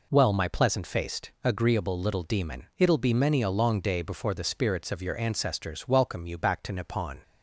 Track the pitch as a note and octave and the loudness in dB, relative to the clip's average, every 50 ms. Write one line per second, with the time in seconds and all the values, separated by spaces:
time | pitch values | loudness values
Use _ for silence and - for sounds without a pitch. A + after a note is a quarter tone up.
0 | _ _ C#3+ C#3 C3 G#2+ G2+ G2 F#2 F2+ - - C#3 A2 - G#2+ E2+ - - F#2+ | _ _ 4 6 6 6 4 2 0 0 2 2 2 2 2 -2 -6 -2 -2 -2
1 | D#2 - - - - - _ _ - B2+ A2 G#2+ A#2 A#2+ A#2 G#2+ F2 F#2+ F#2 F2+ | -2 -2 -8 -10 -12 -14 _ _ -2 -2 0 2 2 2 2 2 0 -2 -4 0
2 | F2+ G#2+ G#2 F#2 E2+ - A2 G2+ F2+ D#2 C2 C2 - _ _ _ F3+ F3 E3+ B2+ | -2 -2 -2 -2 -2 -2 -2 -2 -2 -4 -6 -10 -12 _ _ _ 4 4 4 2
3 | A2+ B2 A2+ A#2+ C3+ D3+ D3+ C3+ A2+ G2 F#2+ G2+ A#2 A#2+ A2 G2+ F2 G#2 F#2 F2 | 2 2 2 4 2 2 2 2 2 2 2 2 2 2 2 2 0 0 -2 -2
4 | E2+ F2+ F2+ - - A2 F#2+ F2 F2 - - _ C3 A2 F#2+ F2 - - G2+ E2 | -2 -6 -8 -4 -2 -4 -2 -2 -4 -6 -2 _ 0 0 0 -2 -4 -6 -8 -4
5 | F#2 F2+ D#2+ - A#2 A2+ G#2+ - - F2+ D#2+ - - E2 D2+ - - - B2+ C3 | -4 -4 -4 -2 -2 -2 -2 -2 -4 -4 -6 -6 -8 -8 -10 -10 -2 2 2 2
6 | B2+ - - F2+ E2+ E2+ F2 E2+ - G#2 F2+ - - - G2 F#2 F2+ - - G#2 | 2 0 -4 -8 -8 -8 -6 -2 0 0 0 -2 -4 -8 -6 -6 -6 -6 -6 -6
7 | F2 D2+ C#2 D#2+ - _ _ _ | -6 -6 -10 -14 -18 _ _ _